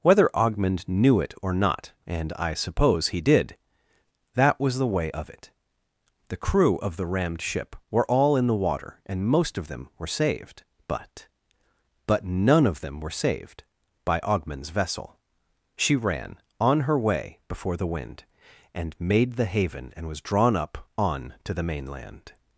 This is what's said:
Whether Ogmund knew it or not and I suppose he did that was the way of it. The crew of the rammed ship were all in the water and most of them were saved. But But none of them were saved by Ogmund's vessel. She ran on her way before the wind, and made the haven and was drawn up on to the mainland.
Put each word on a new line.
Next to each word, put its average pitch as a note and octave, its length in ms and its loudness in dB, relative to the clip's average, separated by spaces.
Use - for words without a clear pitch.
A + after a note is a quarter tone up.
Whether F#3+ 320 6
Ogmund G2+ 560 0
knew G#2+ 300 6
it - 220 -2
or F#2 120 -2
not F#2+ 380 0
and E2 280 -4
I E2 180 -4
suppose F2+ 560 0
he F2 120 -4
did G2+ 340 2
that C3+ 260 2
was C3 160 -2
the C3 100 0
way F2 240 -2
of D2 220 -10
it. - 180 -20
The - 80 -6
crew D3+ 400 2
of E2+ 200 -6
the F2+ 100 -4
rammed F2 340 -2
ship - 340 -6
were A2+ 160 2
all C#3 320 4
in B2 100 2
the A#2 80 4
water F2 520 -2
and F#2+ 200 -2
most D3+ 300 2
of E2 120 -8
them C2 280 -12
were - 100 -10
saved. - 560 -4
But - 400 -10
But G#2 180 0
none G#2+ 400 4
of E2+ 160 0
them D2 200 -8
were D#2 100 -8
saved - 540 -6
by E2+ 160 0
Ogmund's D#2 480 -4
vessel. - 480 -4
She - 200 2
ran D2 400 -4
on C#3 200 4
her C#3+ 180 0
way F2+ 480 -2
before F2+ 300 -4
the F2+ 100 -2
wind, C#2 380 -6
and E2 240 -4
made A2 380 2
the A#2+ 80 0
haven F#2 500 -2
and E2 140 -8
was D2+ 120 -8
drawn G#2+ 360 2
up - 400 -8
on D2+ 380 -2
to G2+ 80 -6
the E2 100 -4
mainland. C#2+ 680 -8